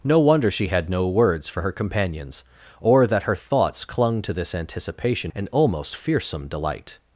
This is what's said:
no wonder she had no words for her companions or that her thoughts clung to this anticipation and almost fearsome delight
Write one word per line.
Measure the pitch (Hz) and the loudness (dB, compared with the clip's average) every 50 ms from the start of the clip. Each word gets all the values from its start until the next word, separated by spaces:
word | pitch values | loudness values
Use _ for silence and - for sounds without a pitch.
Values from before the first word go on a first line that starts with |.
| - | 2
no | 135 156 165 | 4 4 6
wonder | 151 147 156 156 123 101 | 6 6 6 6 4 2
she | - - 107 | 2 0 -2
had | 85 90 90 82 85 | 0 0 -2 0 0
no | 90 92 92 | -2 0 0
words | 92 92 107 117 101 85 80 - | 2 2 4 4 4 2 0 -4
for | - - 90 | -8 -8 -4
her | 85 98 | -4 -4
companions | - - 107 98 - 107 98 87 80 78 71 69 - - - _ _ - - - - _ | -4 -4 -6 -4 -2 -2 -2 -2 -4 -8 -10 -10 -12 -14 -14 _ _ -20 -20 -20 -20 _
or | - 113 123 135 127 | 2 4 6 6 6
that | 107 110 98 - | 4 2 0 0
her | - 101 | 0 -4
thoughts | - - - 143 131 98 80 - - - | -4 -2 -2 2 2 2 2 0 -6 -10
clung | - - - 120 117 113 110 101 | -6 0 0 2 2 2 -2 -4
to | - 90 | -4 -4
this | 90 85 - - | -4 -4 -4 -4
anticipation | 87 82 - - 92 - - - - - 120 123 - - - - | -6 -6 -6 -8 -8 -8 -8 -8 -4 -4 -2 -2 -2 -6 -8 -8
and | 101 101 - | -8 -8 -2
almost | - 139 156 135 90 - - - - | 0 2 2 2 0 -2 -6 -8 -12
fearsome | - - - 160 135 - - - 76 71 67 | -8 -4 -2 -2 -2 -2 -4 -8 -8 -8 -8
delight | - 76 78 78 65 53 - - - - _ _ _ | -6 -4 -4 -4 -4 -6 -10 -18 -20 -20 _ _ _